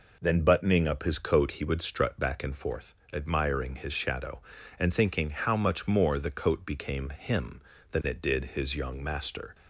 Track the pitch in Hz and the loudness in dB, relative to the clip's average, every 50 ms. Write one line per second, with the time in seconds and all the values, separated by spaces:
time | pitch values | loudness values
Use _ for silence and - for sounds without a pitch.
0 | - - - - - 85 85 87 78 90 90 - - 90 92 85 82 76 76 - | -20 -20 -18 0 2 4 4 6 6 6 6 6 6 4 4 4 4 2 0 0
1 | - 90 78 - - - 85 76 71 69 - - 76 80 82 82 - - - - | 0 -2 -2 -2 0 4 4 4 4 4 -2 -6 -2 -2 0 0 0 -2 0 0
2 | 69 64 - - - 67 67 - - 67 67 - - 65 58 58 - - _ _ | -2 -2 0 -2 -2 -2 -2 -4 -6 -8 -8 -4 -6 -6 -6 -6 -10 -18 _ _
3 | _ - - 78 73 80 82 76 76 71 69 67 64 64 67 - - 76 76 - | _ -8 -8 -6 -4 0 0 2 2 2 0 0 -2 -4 -8 -8 -8 -4 -4 -2
4 | - 71 65 64 - 65 - - - - - - - - - - 90 87 - - | -2 -2 -4 -4 -6 -10 -12 -14 -16 -20 -20 -20 -20 -20 -4 0 0 2 4 4
5 | 113 95 - 92 78 76 73 - - 117 113 107 104 95 85 - - - 104 101 | 2 2 2 -2 -2 -2 -4 -4 -2 0 0 2 2 2 0 0 0 2 4 4
6 | 90 76 73 71 71 76 - - - 82 78 - - - 90 71 - - 69 67 | 4 4 2 0 -2 -4 -6 0 2 2 2 2 -2 -8 -8 -6 -6 -6 -6 -4
7 | 67 69 71 - - - 120 92 64 58 - - - - - - - _ - 78 | -4 -6 -8 -10 -4 -2 -2 -2 -2 -4 -12 -16 -20 -20 -20 -20 -20 _ -4 -2
8 | - 69 62 - - 71 67 65 64 - - 73 67 65 71 - 65 64 64 67 | -2 -2 -4 -2 -2 -2 -2 -2 -2 -4 -4 -4 -2 -2 -2 -4 -4 -4 -6 -6
9 | 67 76 76 73 - - - - - - - - - | -6 -6 -4 -4 -4 -4 -6 -6 -12 -12 -16 -20 -20